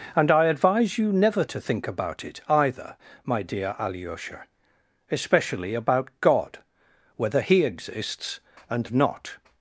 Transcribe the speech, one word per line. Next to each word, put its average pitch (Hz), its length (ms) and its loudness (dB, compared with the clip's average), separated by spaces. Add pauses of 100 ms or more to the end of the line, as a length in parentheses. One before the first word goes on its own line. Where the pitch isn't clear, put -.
(140)
And 156 160 4
I 160 140 6
advise 185 520 2
you 214 140 0
never 196 320 4
to - 160 -6
think 107 300 -2
about 90 360 -6
it - 240 -12
either, 143 500 0 (280)
my 113 180 -2
dear 95 360 -4
Alyosha, 90 640 -8 (680)
especially 113 640 -2
about 127 360 0 (120)
God, 123 380 2 (560)
whether 117 260 0
He 185 220 4
exists - 760 -8 (300)
and 117 240 -4
not. - 440 0 (240)